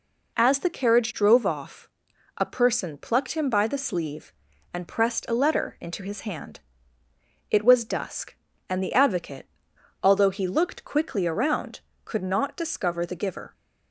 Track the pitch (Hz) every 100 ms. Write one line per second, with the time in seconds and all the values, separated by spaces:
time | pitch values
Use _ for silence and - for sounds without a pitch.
0 | _ _ _ - 240 277 349 - 247 233
1 | 226 - 202 240 220 151 139 - - _
2 | _ _ _ - 196 - 247 233 170 147
3 | - 240 277 320 285 208 214 277 - 180
4 | 156 151 - _ _ _ _ 175 175 -
5 | 233 - - 233 285 311 - - 170 -
6 | 190 208 208 156 - - _ _ _ _
7 | _ _ _ _ _ 208 214 247 220 170
8 | - - - _ _ _ _ 185 185 -
9 | 277 180 - 135 - _ _ _ _ _
10 | 190 196 202 - 185 220 349 - - 294
11 | 320 208 170 165 294 277 185 - _ _
12 | - 202 185 196 254 - 339 - 180 170
13 | 175 175 196 - - _ _ _ _